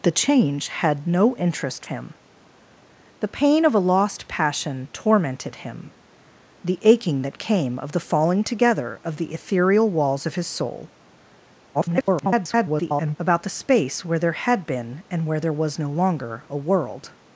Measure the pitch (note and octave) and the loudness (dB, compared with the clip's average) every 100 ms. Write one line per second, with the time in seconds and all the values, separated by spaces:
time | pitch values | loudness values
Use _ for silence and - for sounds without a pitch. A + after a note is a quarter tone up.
0 | F3 - - C#4+ D3 C#3+ - - D#3 D3 | 2 2 2 4 4 0 -6 -2 0 0
1 | D#3 F3 A3+ B3+ F3 - C3+ - - A#2+ | 0 2 2 2 -2 -2 -6 -8 -10 -10
2 | A#2+ - _ _ - _ _ - _ _ | -10 -18 _ _ -20 _ _ -20 _ _
3 | - _ G#3+ - C#4+ D#4 D#4+ A3 F3+ F#3 | -20 _ -8 2 4 6 4 4 4 4
4 | G3+ - - - D3+ - D#3 C3 C3+ - | 2 -2 -12 -2 -2 0 -6 -6 -10 -4
5 | A3 G#3+ D3+ C3 C3+ - B2 A2+ - - | 2 2 2 -4 -10 -12 -14 -14 -16 -20
6 | _ _ - - _ _ E3+ G3 G#3+ A#3 | _ _ -20 -20 _ _ -4 4 6 6
7 | - C#3 C3+ - - G3+ C3 B2 D3 E3 | 4 -2 -2 -8 -2 0 0 -4 -4 -4
8 | - D3+ E3 F#3 G#3+ G#3+ A#3+ F#3 A#2+ A2 | 0 2 4 2 0 2 2 2 -4 -8
9 | E3 D3+ E3+ D#3+ - F#3 F3+ G#3 A3 E3 | -8 -6 -6 -8 -2 2 4 4 4 2
10 | C#3+ C#3 D#3+ F3+ E3 - A#2+ - - _ | 0 0 -4 -6 -6 -4 -6 -6 -14 _
11 | - _ _ - _ _ _ - E3+ E3+ | -20 _ _ -20 _ _ _ -2 0 0
12 | - F3 G3 A#3 F3 A#3 F#3 D3+ E3+ D3 | 2 0 2 0 0 -2 0 -2 0 -2
13 | D#3 D3+ E3+ E3+ - - - B3 C3 - | -2 -2 0 0 -2 -8 2 2 2 -6
14 | E3+ E3 E3+ - - A#3+ D#3+ B2+ A#2 C3+ | -4 0 0 0 0 -2 -2 -6 -6 -12
15 | - F3 D#3+ D#3 D#3+ D3+ D#3 C#3+ D3 D3 | -8 -4 -2 -2 -2 -2 -2 -2 -4 0
16 | F#3 D#3 A#2+ A2+ - C#3+ C#3+ F#3+ A#2+ G2+ | 0 0 -6 -12 -8 -6 0 0 0 -8
17 | - - _ | -16 -20 _